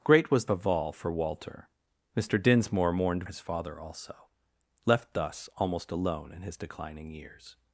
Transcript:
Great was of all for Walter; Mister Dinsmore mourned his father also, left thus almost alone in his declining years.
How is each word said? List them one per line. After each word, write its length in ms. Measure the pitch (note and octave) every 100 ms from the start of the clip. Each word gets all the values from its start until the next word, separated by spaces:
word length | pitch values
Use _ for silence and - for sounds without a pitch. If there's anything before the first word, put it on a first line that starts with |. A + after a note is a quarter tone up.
Great 280 | - D#3 D#3
was 140 | B2+ -
of 160 | F#2+ F#2+
all 260 | E2+ D2+
for 180 | - E2+
Walter; 600 | E2 D#2+ D#2 - - - _ _ _ _
Mister 220 | - - G#2+
Dinsmore 560 | A2 A#2+ G#2+ G2+ F2
mourned 320 | F2+ F2+ F2+
his 180 | F2+ -
father 360 | - E2+ D#2+ D#2
also, 380 | D#2 - - - - _ _ _ _ _
left 280 | - A#2 -
thus 360 | - D#2 - - -
almost 340 | F#2+ F2 -
alone 400 | E2+ F#2 D#2 D#2
in 120 | E2+
his 120 | G2
declining 560 | - D#2+ - D#2 D#2 D#2
years. 460 | D#2 C#2+ - - - _